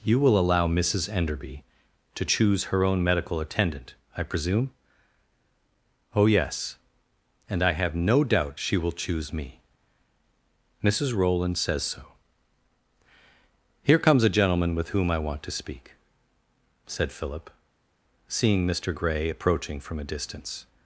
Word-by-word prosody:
"You 115 +3 +3
will 135 -7 +6
allow 90 -2 +3
Missus 90 +2 +1
Enderby 75 -8 -4 0.5
to - - -3
choose 100 -4 +3
her 95 0 +1
own 95 -1 +2
medical 90 -1 0
attendant, 80 - -2 0.2
I - - -1
presume?" 95 - -1 1.4
"Oh, 105 0 +6
yes: 100 -9 +1 0.7
and 90 - -3
I 90 -1 +4
have 85 -4 -1
no 110 - +3
doubt 75 - 0
she 100 - 0
will 85 -1 -2
choose 80 -3 -4
me. 70 -4 -8 1.2
Missus 105 +6 +2
Rowland 90 -3 +1
says - - 0
so." - - -5 1.7
"Here 150 +3 +6
comes 145 -8 +6
a 110 - +4
gentleman 90 -4 +3
with 85 0 -3
whom 90 -4 +1
I 80 - +1
want 75 -1 -5
to - - -5
speak," - - -14 0.9
said - - -3
Philip, - - -9 0.8
seeing 100 -6 +2
Mister 85 -1 -1
Grey 80 -1 -2
approaching 75 -2 -1
from 80 +3 -9
a 75 - -7
distance. 70 - -7
90 Hz, 135 wpm, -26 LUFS, 80-105 Hz, 1.7 s, will